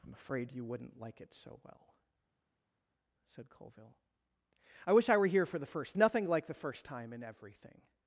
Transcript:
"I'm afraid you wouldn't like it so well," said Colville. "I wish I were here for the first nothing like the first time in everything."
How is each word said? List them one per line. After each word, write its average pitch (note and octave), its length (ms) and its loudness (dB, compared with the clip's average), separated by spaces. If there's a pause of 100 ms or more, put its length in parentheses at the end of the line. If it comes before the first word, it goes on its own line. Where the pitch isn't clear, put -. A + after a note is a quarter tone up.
"I'm C3 100 -18
afraid B2 380 -6
you B2 120 -10
wouldn't A#2+ 360 -12
like A2+ 220 -16
it - 120 -20
so - 300 -18
well," - 320 -20 (1300)
said - 240 -20
Colville. A2+ 480 -20 (880)
"I F3+ 80 4
wish A3+ 160 8
I G#3+ 80 6
were G3 100 4
here F3+ 180 4
for D#3 140 -6
the C#3 60 -6
first D3 320 -8
nothing G#3+ 300 4
like E3 200 2
the D#3+ 60 -10
first - 320 -8
time A#2 280 -12
in A#2+ 100 -12
everything." G#2+ 600 -18 (240)